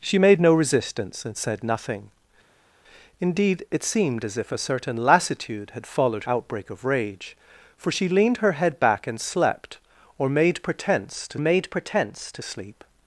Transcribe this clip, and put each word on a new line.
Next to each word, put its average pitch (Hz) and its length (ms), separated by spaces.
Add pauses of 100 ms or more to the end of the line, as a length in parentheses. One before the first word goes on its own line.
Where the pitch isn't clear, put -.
She - 140
made 190 240
no 170 120
resistance 127 720
and 110 120
said 107 260
nothing; 113 460 (1080)
indeed 180 520
it 160 120
seemed 127 440
as 101 100
if 113 160
a 113 60
certain 127 400
lassitude 120 720
had 113 160
followed 113 420
outbreak 117 400
of 120 160
rage, 117 520 (420)
for 170 140
she 190 160
leaned 208 300
her 208 140
head 156 280
back 110 260
and 113 140
slept, - 580 (400)
or 135 100
made 156 360
pretence - 640
to - 100
made 170 340
pretence - 600
to - 100
sleep. 107 420 (240)